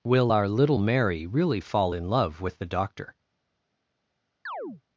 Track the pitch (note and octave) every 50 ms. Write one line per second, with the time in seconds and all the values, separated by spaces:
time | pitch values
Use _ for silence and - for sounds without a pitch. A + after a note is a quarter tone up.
0 | _ A#2+ B2 C3 B2 A#2+ A2 G#2+ G2+ G2 G#2 A#2 C#3+ D3 D3 G#2 G2+ A2 A#2+ C3
1 | A#2+ G2 F2 D#2+ D#2+ F2 G#2+ D3 F3+ E3+ A#2+ F#2+ - - - G#2+ F#2+ F2+ F2 F2
2 | E2+ F2+ A2 C3 A2 E2 D2+ D#2+ F#2+ F2+ - _ G2 F2 - F2+ G2 - _ -
3 | - - _ _ _ _ _ _ _ _ _ _ _ _ _ _ _ _ _ _
4 | _ _ _ _ _ _ _ _ _ - A#5 F5 A#4+ D#4+ G#3+ D3 _ _ _